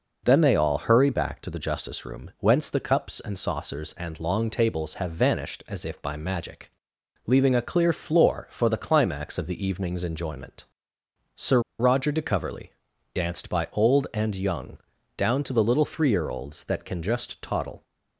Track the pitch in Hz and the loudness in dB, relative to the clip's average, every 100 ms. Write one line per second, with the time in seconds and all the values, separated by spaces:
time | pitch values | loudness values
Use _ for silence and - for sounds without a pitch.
0 | _ _ - 151 156 90 76 71 - 117 | _ _ 4 6 6 4 4 0 4 6
1 | 143 110 71 71 - 80 - 73 - - | 6 2 -2 -4 -6 -4 -2 -4 -4 -8
2 | 57 58 65 - 101 135 - 139 - 139 | -8 -10 -12 0 2 4 2 -4 0 0
3 | - - - 98 - 76 - 71 76 - | 0 -8 -6 -4 -2 -2 -4 -6 -8 -8
4 | 87 80 85 101 113 - 113 80 78 - | -8 -4 0 0 0 2 2 0 -6 -4
5 | 90 82 131 92 71 - - 92 80 - | -4 2 2 2 -4 -10 -8 -6 -6 -6
6 | 73 73 85 95 - - - _ _ _ | -6 -4 -4 -4 -6 -14 -20 _ _ _
7 | _ _ - 131 135 123 120 175 170 - | _ _ 2 4 4 2 0 2 2 0
8 | - 165 123 139 - - 117 110 - 156 | 0 4 4 2 -12 0 0 0 2 2
9 | 110 73 - - 80 - 95 92 90 87 | 2 -2 -6 -6 -4 -2 -2 -2 -2 -2
10 | 87 80 85 69 65 - - _ _ _ | -4 -4 -6 -6 -12 -16 -20 _ _ _
11 | _ _ _ - - 127 - - 123 135 | _ _ _ -8 2 2 2 2 2 4
12 | 151 147 - 95 76 - - _ _ _ | 0 -2 0 -2 -2 -8 -14 _ _ _
13 | _ 87 87 85 - 87 82 - 113 139 | _ -2 -2 -4 -2 -2 -2 2 2 2
14 | 135 110 110 98 95 80 64 65 _ _ | 0 -2 -2 0 -2 -2 -8 -16 _ _
15 | _ - 98 131 - 120 107 131 147 - | _ -4 -2 0 0 0 2 2 0 0
16 | 151 95 73 64 69 - - 92 - 90 | 2 2 0 -6 -8 -12 -4 -4 -2 -4
17 | 82 120 - - - 98 67 52 _ _ | -2 -2 -4 -10 -4 -4 -4 -10 _ _
18 | _ | _